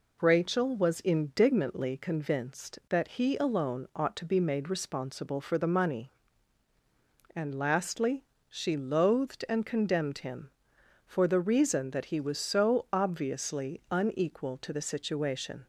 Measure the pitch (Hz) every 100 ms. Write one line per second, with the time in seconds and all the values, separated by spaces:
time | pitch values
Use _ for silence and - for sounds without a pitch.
0 | _ _ 165 170 175 247 262 240 175 165
1 | 190 160 147 - 247 240 135 - 131 135
2 | - 160 147 143 123 - - - _ 175
3 | - - 247 277 285 208 139 123 - -
4 | 151 - 165 190 170 143 143 185 - 143
5 | 131 - 135 139 - 165 170 185 180 120
6 | 127 _ _ _ _ _ _ _ _ _
7 | _ _ _ 170 147 135 143 165 185 -
8 | 233 269 _ _ _ - - 151 131 151
9 | 185 240 269 - - 226 220 233 208 175
10 | 147 - 131 123 - _ _ _ _ _
11 | _ - 180 185 175 247 294 143 131 135
12 | - 160 143 143 - 202 214 247 - 190
13 | 196 165 135 131 - 147 135 165 _ 180
14 | 214 - 165 - 135 131 - 147 - 151
15 | - 151 147 131 - 143